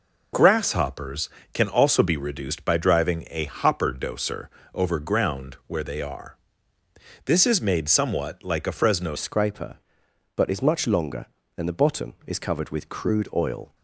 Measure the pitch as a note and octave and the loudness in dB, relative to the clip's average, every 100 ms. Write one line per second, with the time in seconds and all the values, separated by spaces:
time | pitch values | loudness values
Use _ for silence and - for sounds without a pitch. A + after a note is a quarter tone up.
0 | _ _ _ - F3 A3 - - C#2 - | _ _ _ 6 6 6 0 0 -2 -4
1 | C2+ C#2+ - - - - G#2+ G2+ C#3+ - | -8 -8 -10 -12 -12 -2 2 4 4 4
2 | F2+ D2+ C#2+ C#2+ C#2 - - E2+ F2+ E2+ | 2 0 -4 -6 -8 -6 -2 2 4 4
3 | E2 E2 - D#2+ D2+ - D3+ D3+ D2+ C2 | 2 -2 -6 -6 -6 2 0 2 -4 -2
4 | C#2 A#1+ - G1+ G1+ - - - F#2 E2 | -6 -6 -6 -8 -12 -20 -12 -2 0 -2
5 | D2+ G#2+ F#2+ C#2 C2+ - _ D#2+ C#2+ D2 | 0 0 0 -2 -10 -16 _ -6 -4 -6
6 | C#2+ - - - _ _ _ _ _ - | -6 -8 -14 -20 _ _ _ _ _ -20
7 | - - - F#3 B3+ G3+ G#2+ F2 D2+ - | -20 -12 0 4 4 2 2 0 2 0
8 | C#3 D#2 D2 - F#2 E2 F#2 - A2+ F#2 | 2 -2 -4 -8 -4 -2 -2 2 2 2
9 | E2+ D2+ - G#2+ G#2 - G#1+ - _ _ | -2 -4 -2 0 0 -2 -10 -10 _ _
10 | _ _ _ - - G2 C3+ E3 - F#2+ | _ _ _ -2 0 2 0 0 0 0
11 | D2+ A#1+ A1+ _ _ - E2+ E2+ D3 - | 0 -8 -12 _ _ -6 -4 2 2 2
12 | A#1 - - F#2 - D#2 D#2 D2+ - - | -10 -10 -10 -6 -4 -4 -2 -6 -6 -4
13 | A2+ G#2+ G#2 E2+ D2+ G#1+ G#1 _ | 0 0 0 -2 -2 -4 -12 _